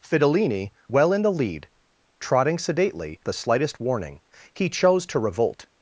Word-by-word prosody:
Fidilini 145 - +1 0.2
well 140 +9 +4
in 200 +1 +1
the 215 - +4
lead, 115 - -4 0.5
trotting 150 +6 +2
sedately, 170 - -2
the - - -3
slightest 120 +5 -1
warning, 110 - -4 0.3
he 190 - -1
chose 185 +1 +3
to - - -2
revolt. - - -2
150 Hz, 145 wpm, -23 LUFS, 115-180 Hz, 0.5 s, well